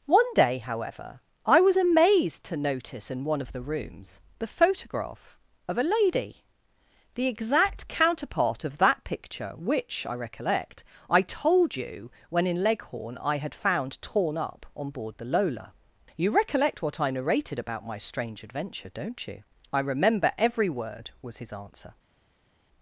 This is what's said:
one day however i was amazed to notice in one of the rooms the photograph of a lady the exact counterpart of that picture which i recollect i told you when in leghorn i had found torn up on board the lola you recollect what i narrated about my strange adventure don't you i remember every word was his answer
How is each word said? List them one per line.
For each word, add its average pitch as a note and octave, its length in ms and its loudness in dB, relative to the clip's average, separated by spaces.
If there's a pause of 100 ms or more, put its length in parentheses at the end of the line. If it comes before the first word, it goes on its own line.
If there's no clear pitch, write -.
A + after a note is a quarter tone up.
one A#4 260 6
day C3 240 6
however A2+ 640 -8 (240)
i C#4 160 8
was F#4 160 6
amazed F4 680 4
to E3 120 -4
notice C#3 540 -2
in C3 120 -4
one D3+ 160 0
of - 120 -6
the B2+ 100 -8
rooms B2 580 -6 (200)
the A3 80 -4
photograph - 920 0 (300)
of F3+ 100 -2
a C4+ 120 0
lady F4 520 0 (720)
the B3+ 140 -2
exact C4 600 0
counterpart E3+ 760 0
of C#3+ 160 -6
that G#3+ 240 4
picture - 540 -8
which - 500 -4
i B2 80 -4
recollect B2 680 -4 (240)
i F3+ 140 6
told E4+ 540 2
you A#2 340 -8 (200)
when F3 180 2
in F3 160 0
leghorn B2+ 560 -4
i D3 180 0
had C#3+ 160 -6
found D#3 480 -2
torn E3 360 0
up - 280 -6 (100)
on C#3+ 140 -6
board A2+ 300 -8
the A#2 60 -8
lola C3 480 0 (440)
you F3+ 140 2
recollect D4 500 2
what D3+ 180 -2
i C#3+ 120 2
narrated C3+ 480 -2
about A2 280 -8
my G#2+ 120 -8
strange A2+ 440 -6
adventure B2+ 460 -8
don't F#3 380 -8
you F#2+ 160 -12 (280)
i C#3 100 0
remember D#3+ 540 2
every A3+ 320 2
word A2+ 440 -6 (100)
was A#2+ 160 -10
his - 160 -10
answer G2+ 420 -12 (880)